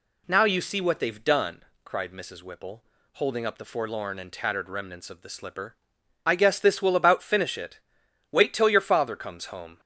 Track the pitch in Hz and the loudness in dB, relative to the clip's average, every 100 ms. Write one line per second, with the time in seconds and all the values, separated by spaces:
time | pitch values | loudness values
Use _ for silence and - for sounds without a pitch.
0 | _ _ - 185 220 180 - 196 175 156 | _ _ 0 4 4 2 -2 -2 0 0
1 | 117 107 - 147 90 87 _ _ - 101 | -2 -2 2 4 2 -8 _ _ -8 -6
2 | 92 95 92 87 90 87 92 113 _ _ | -6 -8 -14 -14 -14 -12 -12 -12 _ _
3 | _ - 139 120 117 - 107 120 110 110 | _ -6 -4 -2 -6 -8 -10 -6 -4 -4
4 | 101 95 92 - 113 98 92 98 98 90 | -6 -8 -12 -4 -2 -2 -4 -8 -8 -14
5 | - 90 92 - 92 - 104 _ _ _ | -14 -16 -16 -12 -10 -10 -12 _ _ _
6 | _ _ - 175 196 185 202 196 190 180 | _ _ -2 4 4 4 2 2 2 4
7 | 170 180 - 208 160 - 87 - _ _ | 4 4 2 -2 -2 -4 -10 -14 _ _
8 | _ _ _ 151 202 - 220 208 - 175 | _ _ _ 2 2 4 4 4 4 2
9 | 131 104 - 87 - 92 85 85 | 2 -6 -10 -12 -12 -12 -14 -18